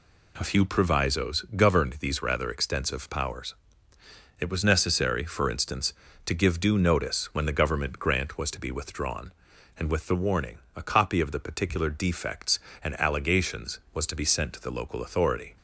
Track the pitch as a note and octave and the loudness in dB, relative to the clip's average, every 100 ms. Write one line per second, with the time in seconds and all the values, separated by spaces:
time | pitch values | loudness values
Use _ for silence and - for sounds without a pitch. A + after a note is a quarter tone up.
0 | _ _ _ - - G2 G2 - F2+ D2 | _ _ _ -8 0 2 4 4 4 4
1 | C#2 - B1+ D#2+ - G2+ G#2 F2 C2+ C#2 | 2 0 -2 -6 -4 4 6 6 2 -2
2 | C#2+ C2+ A#1+ B1 B1 A#1 - C#2+ C2 C2 | -4 -2 -2 -2 -2 -4 -2 -2 -4 -8
3 | - D2+ C2+ A#1+ - - _ _ _ _ | -6 -4 -4 -6 -12 -18 _ _ _ _
4 | - - - _ F2 F#2 G#2 F#2 F2+ - | -20 -20 -20 _ -4 2 4 4 4 0
5 | B1+ A#1+ D#2+ - C2 A#1 - C2 - - | 0 0 -4 -2 -2 -2 -4 -4 -6 -8
6 | - - - E2+ F#2+ E2+ G#2 G#2+ F2 D#2 | -20 -12 -6 2 2 4 2 4 6 4
7 | B1+ - - D2+ D2+ D2 D2+ D2+ C#2 C2+ | 2 -4 -4 -2 0 2 2 2 -2 -2
8 | D#2+ C2 C#2 - D2+ - B1+ B1+ - - | 0 0 -2 -6 -6 -6 -6 -6 -8 -6
9 | C2+ A1+ - _ _ - - - D#2 D#2+ | -4 -6 -12 _ _ -20 -20 -6 -2 -2
10 | - F2+ G2 F2+ A#1 A1 - - - G#2+ | 0 0 2 0 -2 -12 -16 -14 2 2
11 | G#2 E2+ C#2+ C#2+ - - F#2+ F#2+ D#2+ D2 | 4 2 0 -2 -6 -4 -4 0 -2 0
12 | F#2 F2 A1+ - - - - - D#2+ C#2+ | -2 -2 -6 -8 -4 -4 -4 -8 -8 0
13 | D2+ D2 D2 F#2 E2+ A1+ A#1 - _ D#2+ | 0 0 2 2 2 -6 -12 -14 _ -6
14 | D#2 D2 D2+ - C#2+ - B1+ A#1+ A#1+ A#1+ | -4 -2 -2 0 -2 -6 -8 -6 -6 -8
15 | B1 - D#2+ A#1+ - - | -4 2 2 0 -8 -18